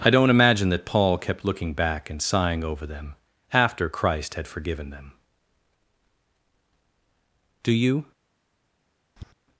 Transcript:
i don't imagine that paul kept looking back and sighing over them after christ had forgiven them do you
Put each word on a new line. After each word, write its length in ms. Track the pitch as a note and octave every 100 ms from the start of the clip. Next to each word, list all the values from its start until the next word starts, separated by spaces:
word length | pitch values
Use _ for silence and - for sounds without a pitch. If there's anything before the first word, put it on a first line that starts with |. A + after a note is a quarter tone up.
i 60 | A#2+
don't 220 | C3 C3
imagine 380 | A#2+ A#2+ G#2+ F#2+
that 180 | F2 -
paul 320 | G#2+ F#2+ F2+
kept 260 | - F2+
looking 280 | G2 F#2 E2+
back 360 | D2 E2 D2+ -
and 100 | D#2
sighing 440 | - G2+ F2 E2
over 240 | D#2+ D2 D2
them 260 | D2+ D2 - _ _ _
after 340 | B2+ A#2+ - E2+
christ 460 | - F#2+ D#2 D2
had 140 | - D2+
forgiven 420 | - D#2 D2 C#2+
them 240 | C#2+ C#2 _ _ _ _ _ _ _ _ _ _ _ _ _ _ _ _ _ _ _ _ _ _ _ _ _
do 100 | -
you 340 | A#2 B2+ C#3 D3 _ _ _ _ _ _ _ _ _ _ _ - _ _